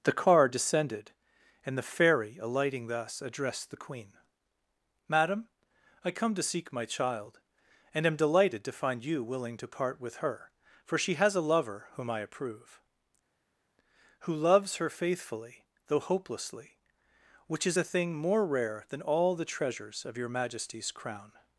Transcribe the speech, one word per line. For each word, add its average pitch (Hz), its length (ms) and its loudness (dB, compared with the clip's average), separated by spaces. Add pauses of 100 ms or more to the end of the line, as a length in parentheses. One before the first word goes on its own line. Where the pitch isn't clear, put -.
The - 80 4
car 170 360 8
descended, 127 640 -2 (520)
and 131 140 -4
the 127 60 -4
fairy 143 580 4
alighting 127 460 -2
thus 117 340 -6
addressed 135 480 -6
the - 80 -12
queen: 113 360 -14 (960)
"Madam, 165 420 2 (540)
I 180 60 0
come 220 240 0
to 180 100 -2
seek - 300 -4
my 120 120 -2
child, 120 540 -4 (540)
and 156 140 2
am 160 80 4
delighted 151 500 4
to 131 60 -2
find 123 340 -2
you 147 180 -2
willing 120 340 -6
to 120 100 -10
part 127 340 -4
with 120 160 -8
her, 123 340 -4 (340)
for 165 120 -2
she 180 180 0
has 196 200 2
a 165 120 0
lover 131 460 0
whom 123 160 -8
I 113 120 -4
approve; - 600 -10 (1400)
who 170 120 -4
loves 180 440 4
her 165 120 -2
faithfully, 120 760 -6 (220)
though 147 100 4
hopelessly, 139 800 -4 (680)
which 160 200 -2
is 175 100 2
a 180 80 2
thing 175 320 -2
more 185 320 0
rare 113 400 -2
than 143 140 -10
all 175 340 2
the 165 80 -4
treasures 113 640 -6
of 117 120 -10
your 123 120 -4
majesty's 120 640 -6
crown." 104 400 -12 (260)